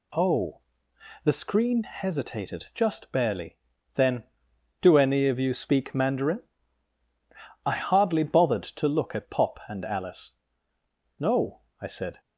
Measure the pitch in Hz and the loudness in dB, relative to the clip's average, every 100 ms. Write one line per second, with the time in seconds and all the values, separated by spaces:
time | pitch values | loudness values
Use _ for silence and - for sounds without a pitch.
0 | _ 156 185 139 85 - _ _ _ _ | _ -2 0 0 -2 -8 _ _ _ _
1 | - - 151 143 - 208 240 240 220 - | -20 -2 -2 -2 0 0 2 0 -2 -6
2 | 190 151 - 113 95 107 - - 220 - | -4 -4 -4 -6 -6 -8 -10 -2 -2 -2
3 | - 135 117 95 82 _ _ _ _ - | -6 -2 0 -2 -8 _ _ _ _ 0
4 | 131 123 - _ _ _ _ _ 185 151 | 2 0 -10 _ _ _ _ _ 6 6
5 | 135 139 139 127 131 127 - 139 135 135 | 6 2 2 0 -2 -2 0 0 0 -2
6 | 131 135 139 214 _ _ _ _ _ _ | 0 0 -2 -2 _ _ _ _ _ _
7 | _ _ _ - - - - - - 190 | _ _ _ -20 -20 -8 -6 -6 0 2
8 | 202 160 156 160 175 107 - - 147 151 | 2 0 4 4 4 0 -4 -4 -2 0
9 | - 107 - - 117 - - 104 107 101 | -2 -6 -6 0 0 -2 -12 -8 -4 -4
10 | 92 - - _ _ _ _ _ _ _ | -6 -8 -12 _ _ _ _ _ _ _
11 | _ _ 151 240 101 - _ _ 101 - | _ _ 0 0 -2 -8 _ _ -8 -4
12 | 90 - _ | -6 -8 _